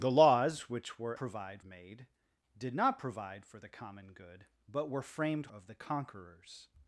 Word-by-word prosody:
The 130 - +3
laws 150 +1 +7
which 120 -1 -7
were 115 0 -5
provide 100 -6 -9
made, 95 +6 -18 0.5
did 125 +3 -7
not 265 +3 +3
provide 100 -7 -9
for 110 - -20
the 105 0 -17
common 100 -5 -16
good, 90 +1 -21 0.3
but 145 +4 -2
were 140 -1 -4
framed 155 +1 -3
of 105 -3 -19
the 110 - -16
conquerors. 100 - -9
115 Hz, 165 wpm, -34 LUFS, 95-140 Hz, 0.5 s, laws